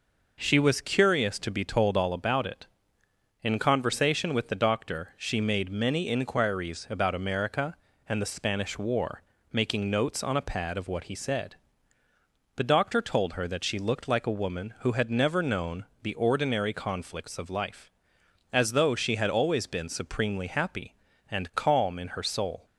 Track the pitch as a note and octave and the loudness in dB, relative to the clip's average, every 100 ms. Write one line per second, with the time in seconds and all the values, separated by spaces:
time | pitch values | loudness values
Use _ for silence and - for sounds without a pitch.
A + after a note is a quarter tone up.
0 | _ _ _ - - C#3+ C#3+ C3 - - | _ _ _ -8 4 6 6 2 0 4
1 | G3 E3+ G2+ - - G2 F#2+ A#2 G#2+ G2 | 6 6 0 -2 -4 -4 0 2 4 4
2 | F2+ F2 A2 C3 G2+ - - _ _ _ | 0 0 0 0 -2 -10 -20 _ _ _
3 | _ _ _ _ A#2 A2 D3+ C#3 B2 - | _ _ _ _ -2 2 4 4 2 2
4 | D3 D#3 F3+ B2 - G2 A2 A2 - D#2+ | 2 2 0 0 0 2 2 2 -4 -8
5 | E2 _ - A2+ G#2+ G#2 F#2 G2+ A#2+ D#3 | -8 _ -2 0 2 2 0 0 0 0
6 | F3+ A#2+ B2+ B2 G#2+ F#2+ E2+ E2 - F#2 | -2 -2 -2 0 0 0 -4 -8 -8 0
7 | F#2+ F2+ F#2+ F#2+ G#2+ - C#3+ - _ _ | 0 2 -2 0 -2 -2 -4 -8 _ _
8 | - G#2+ G2+ - G#2+ G2+ G2 - G#2 A#2+ | -4 -2 -2 -2 -2 0 -2 -4 -2 -2
9 | E2+ - _ _ _ A#2 A2 G#2+ G2+ G#2 | -2 -6 _ _ _ 0 0 0 0 2
10 | B2+ - B2+ C#3 - F#2+ E2+ F#2 F#2 F2 | 0 -2 -2 -2 -2 -4 -4 -4 -4 -6
11 | - F#2+ - C3+ G2+ - _ _ _ _ | -6 -8 -4 -4 -4 -16 _ _ _ _
12 | _ _ _ _ _ - B2 D3+ G3+ A#3+ | _ _ _ _ _ -4 2 2 4 0
13 | - A#2 F#2 F#2 F2 F2+ - G2+ G2 - | 2 0 0 -2 -4 -2 -4 -2 -2 -2
14 | - A#2 - G#2 G2 F2+ G#2 - B2+ A#2 | 0 0 0 -2 -2 -4 -8 -4 -2 0
15 | A2+ A#2 D3 F3 D#3 G2+ E2+ E2+ - _ | 0 2 2 2 0 0 -2 -6 -12 _
16 | G#2+ - A#2 C#3 C#3+ A2+ G#2 G#2+ G#2+ F#2 | -8 0 2 2 0 0 0 -2 -4 -4
17 | - D#2+ - - F#2 F#2+ G2 - - _ | -6 -10 -10 -10 -6 -4 -4 -8 -20 _
18 | _ _ _ _ _ B2+ A2+ B2+ D#3 A#2 | _ _ _ _ _ 2 4 4 4 2
19 | - A2 G#2 G#2 D#3 C#3+ - F#2 E2 - | 0 0 2 2 2 0 -2 -6 -6 -8
20 | F#2 - G#2+ G2 F2+ D3 E3+ F#2+ - _ | -6 -2 0 -2 -2 -2 -4 -6 -12 _
21 | _ _ _ G2+ F#2 - - D3 G2 F2 | _ _ _ -6 -4 -2 2 4 2 -4
22 | F2+ - - - G2 - _ | -8 -6 -4 -2 -4 -6 _